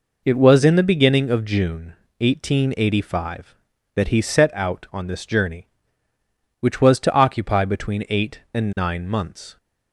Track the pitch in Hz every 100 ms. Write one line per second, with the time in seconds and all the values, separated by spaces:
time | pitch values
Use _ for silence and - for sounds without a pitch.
0 | _ _ - 123 131 135 147 170 185 165
1 | 135 135 135 117 107 101 90 80 82 -
2 | _ _ 120 143 - 139 135 120 107 104
3 | - 87 85 85 - _ _ _ _ -
4 | 101 113 - - 151 98 92 90 - 98
5 | 90 90 - 113 92 85 _ _ _ _
6 | _ _ _ _ _ _ 123 - 131 131
7 | - 143 135 - 104 101 98 98 - 104
8 | 104 104 107 - _ 117 107 98 90 87
9 | 87 110 85 - - _ _ _ _